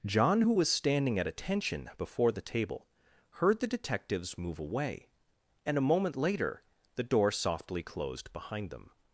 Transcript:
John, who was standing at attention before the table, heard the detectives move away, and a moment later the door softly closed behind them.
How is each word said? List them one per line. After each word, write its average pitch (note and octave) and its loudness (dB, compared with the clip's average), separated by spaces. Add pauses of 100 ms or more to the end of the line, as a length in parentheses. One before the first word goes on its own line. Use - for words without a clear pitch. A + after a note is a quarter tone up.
John, A2+ 4
who A#3 4
was F#3+ 4
standing C#3 2
at F2 2
attention E2+ -4
before A#2 2
the G#2 -8
table, - -4 (500)
heard G#3 4
the B3 0
detectives G2+ -4
move F2 -4
away, F#2+ -6 (560)
and D3 0
a C3+ 4
moment F3+ 0
later C#3 -2 (340)
the B2 -4
door G#2 4
softly F2 -4
closed C#2 -8
behind G#2 -8
them. A1+ -14 (220)